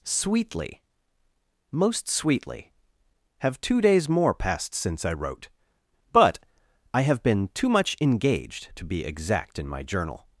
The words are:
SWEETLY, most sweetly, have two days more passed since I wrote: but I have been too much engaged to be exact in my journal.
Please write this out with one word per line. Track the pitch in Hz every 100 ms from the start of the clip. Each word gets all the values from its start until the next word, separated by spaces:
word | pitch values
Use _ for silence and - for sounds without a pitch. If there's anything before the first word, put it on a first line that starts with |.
SWEETLY, | - - 190 226 220 - 76 - _ _ _ _ _ _ _ _ _
most | 147 202 226 -
sweetly, | - 156 135 - 120 - _ _ _ _ _ _ _
have | 131 131
two | - 247
days | 208 190 151
more | 165 160
passed | 87 95 85 -
since | - - 80
I | 90
wrote: | 80 71 65 - _ _ _ _ _ _
but | 233 151 - _ _ _ _ _
I | 123
have | 135 131
been | 127 101 98
too | - 262
much | 220 190 -
engaged | 147 117 135 95 58 - - -
to |
be | 80 87
exact | 76 78 80 98 - -
in | 71
my | 69
journal. | 69 95 80 62 _ _